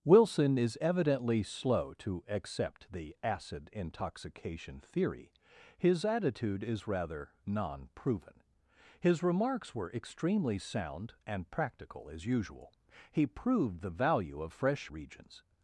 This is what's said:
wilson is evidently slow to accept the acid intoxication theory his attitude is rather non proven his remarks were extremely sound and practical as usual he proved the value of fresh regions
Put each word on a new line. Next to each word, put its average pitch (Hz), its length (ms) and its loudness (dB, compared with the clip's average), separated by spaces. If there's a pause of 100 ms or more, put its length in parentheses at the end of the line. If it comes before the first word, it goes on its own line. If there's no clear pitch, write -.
wilson 156 540 8
is 120 240 2
evidently 139 600 2
slow 95 560 0
to 90 280 -4
accept - 640 -6
the 78 300 -10
acid 87 500 -6
intoxication 85 1080 -8
theory 92 520 -4 (460)
his 175 260 2
attitude 127 600 0
is 110 240 -4
rather 82 460 -4 (120)
non 80 480 -4
proven - 480 -4 (580)
his 175 220 2
remarks 190 540 0
were 90 180 -4
extremely 156 640 0
sound 123 560 -6 (140)
and 98 240 -6
practical - 580 -6
as 82 160 -12
usual 101 480 -2 (380)
he 151 160 2
proved 139 540 0
the 95 100 -6
value 87 500 0
of 82 120 -6
fresh - 380 0
regions - 560 -14 (200)